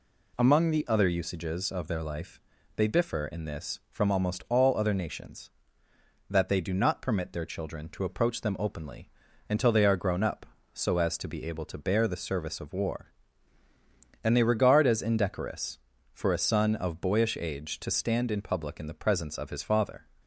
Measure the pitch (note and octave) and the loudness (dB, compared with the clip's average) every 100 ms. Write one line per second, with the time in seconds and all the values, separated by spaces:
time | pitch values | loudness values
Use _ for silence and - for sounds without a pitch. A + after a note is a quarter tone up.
0 | _ _ _ - B2 D3+ E3 D#3 - A2 | _ _ _ 4 6 6 4 0 2 4
1 | F#2+ E2+ E2 E2+ E2 E2+ - F#2 D#2+ E2 | 4 2 -2 -4 -4 -4 -4 -6 -2 -2
2 | D#2 D2+ - - _ _ _ - G#2+ D#3+ | -2 -4 -8 -14 _ _ _ -2 2 2
3 | E3+ D#2 D2+ E2+ D#2 D2 - - _ - | 0 -4 -4 -6 -6 -6 -8 -12 _ -2
4 | G2+ G2 F#2 - - B2 C3 G2 G#2+ G2 | 0 2 0 -4 -2 2 4 4 0 0
5 | F2 - - - - _ _ _ _ _ | -4 -8 -14 -16 -20 _ _ _ _ _
6 | _ _ _ G2 F#2 G2 E2+ F#2 A#2+ - | _ _ _ 0 2 0 2 0 0 0
7 | - G2+ F2+ F2 E2 - D#2+ D#2+ D#2+ - | -2 -2 -2 -6 -6 -6 -8 -8 -10 -4
8 | F#2 - A#2+ - G#2+ F#2+ G2+ - D2+ A1+ | -6 0 -2 0 -4 -2 -4 -4 -10 -12
9 | - _ _ - - G#2+ B2 G#2+ G2+ F#2+ | -16 _ _ -20 -4 2 4 6 4 4
10 | F#2+ F2+ G#2+ - - _ _ - - F2 | 0 0 0 -2 -16 _ _ -6 0 2
11 | E2+ - E2 D#2+ D#2+ D#2+ D#2 D#2 F#2 G#2 | 0 -2 -6 -6 -6 -6 -8 -6 0 2
12 | A2 F2 - F#2+ D#2 - D2+ F#2 G2 B1 | 0 -2 -2 -2 -2 -8 -8 -2 -2 -4
13 | - _ _ _ _ _ _ _ _ _ | -12 _ _ _ _ _ _ _ _ _
14 | _ _ A2+ A#2+ A#2 A2+ B2+ D3 C#3 A2 | _ _ 2 4 4 6 6 6 6 2
15 | G2+ A2+ G2 - C#2 - - - _ _ | 2 2 0 -2 -8 -6 -10 -12 _ _
16 | _ - G2+ E2+ - G#2+ G#2+ G#2+ F2+ E2 | _ -2 0 2 2 2 2 0 -2 -2
17 | F#2 G#2+ A2+ - E2+ C#2+ D#2 - - - | 0 2 0 -2 -4 -6 -8 -8 -4 -4
18 | - A2+ A#2+ G#2 - F2+ D2+ - D2+ D2+ | 0 0 0 -2 -2 -4 -4 -6 -10 -2
19 | - F#2 D#2 - D2 D2 - G#2+ G#2 - | 0 0 -2 -6 -8 -8 0 0 0 -6
20 | _ _ | _ _